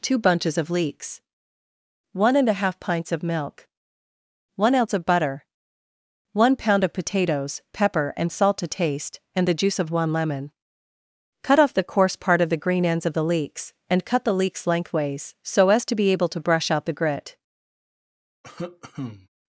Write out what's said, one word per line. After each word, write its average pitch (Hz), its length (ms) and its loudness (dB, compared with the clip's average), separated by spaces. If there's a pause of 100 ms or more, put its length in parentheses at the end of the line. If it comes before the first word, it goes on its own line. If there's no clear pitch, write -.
Two 262 160 -2
bunches 175 400 0
of 160 140 -4
leeks, - 500 -4 (880)
one 214 240 2
and 269 140 4
a 208 40 0
half 190 260 -4
pints 170 320 -4
of 160 100 -2
milk, 165 460 -6 (880)
one 220 180 2
ounce 247 220 2
of 175 100 -4
butter, 156 400 0 (880)
one 240 220 4
pound 202 280 2
of 185 80 0
potatoes, 165 720 -2 (100)
pepper 170 460 0
and 170 140 -2
salt 196 260 2
to 170 100 -6
taste, 151 520 -4 (160)
and 180 120 2
the 175 60 2
juice 196 240 0
of 160 140 -4
one 165 200 0
lemon. 151 400 -4 (920)
Cut 277 160 4
off 294 160 4
the 190 80 2
coarse 190 320 2
part 175 260 2
of 165 80 2
the 165 80 0
green 180 260 0
ends 165 220 0
of 160 80 0
the 160 100 0
leeks, 160 500 -4 (180)
and 180 120 2
cut 247 220 -2
the 208 80 0
leeks 190 320 -2
lengthways, 160 760 -2
so 190 260 4
as 220 160 4
to 233 100 -2
be 202 160 2
able 180 180 0
to - 100 -6
brush 165 320 0
out 151 160 0
the 160 60 -4
grit. - 440 -4 (2250)